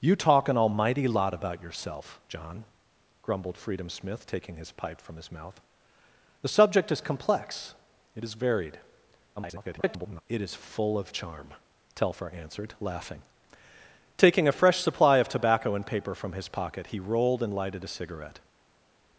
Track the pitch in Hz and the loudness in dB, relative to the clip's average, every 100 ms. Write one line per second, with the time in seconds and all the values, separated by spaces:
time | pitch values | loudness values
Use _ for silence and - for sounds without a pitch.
0 | 147 196 165 143 135 123 110 104 110 127 | 4 4 6 6 6 4 4 4 2 2
1 | 131 110 98 87 92 87 85 - 92 73 | 2 2 0 -2 -6 -8 -10 -10 -10 -10
2 | - - _ 85 80 92 110 _ _ _ | -12 -20 _ -12 -10 -12 -16 _ _ _
3 | _ _ - 98 92 - - 95 87 - | _ _ -4 -4 -4 -8 -6 -6 -6 -10
4 | 92 107 - 95 - 82 82 - 82 82 | -8 -10 -6 -8 -8 -14 -14 -10 -10 -10
5 | - 82 - 82 82 - _ _ _ _ | -16 -16 -14 -14 -14 -16 _ _ _ _
6 | _ _ _ _ - - 208 190 - 151 | _ _ _ _ 0 6 6 6 2 -4
7 | - 139 - 190 - - - - _ _ | -2 -2 0 0 -2 -12 -12 -18 _ _
8 | _ 117 113 110 127 110 80 - - _ | _ -10 -10 -2 0 0 -2 -10 -20 _
9 | _ _ _ 104 90 85 92 85 175 90 | _ _ _ -12 -10 -10 -10 -4 -4 -4
10 | 90 85 _ 117 98 - - - 107 107 | -10 -10 _ -4 -4 -8 -8 -2 0 0
11 | 95 - 85 78 71 - _ _ _ - | -4 -8 -8 -10 -16 -20 _ _ _ -2
12 | 98 - 87 87 78 - 107 - 101 87 | -2 -2 -10 -10 -10 -10 -10 -6 -6 -6
13 | - 76 - _ _ - - - - - | -10 -14 -16 _ _ -20 -20 -20 -20 -20
14 | _ - 180 180 151 - 180 175 - - | _ 6 6 8 4 6 4 6 -2 6
15 | 147 135 117 123 113 113 - 101 98 107 | 8 8 4 2 2 4 2 -2 -2 -4
16 | 101 92 98 92 - - 87 - 87 104 | -4 -8 -6 -8 -8 -6 -6 -8 -8 -8
17 | 95 117 123 127 110 98 95 92 90 - | -2 2 2 0 -2 -2 -4 -6 -10 -10
18 | 85 80 76 - _ _ _ _ _ _ | -10 -10 -12 -16 _ _ _ _ _ _
19 | _ | _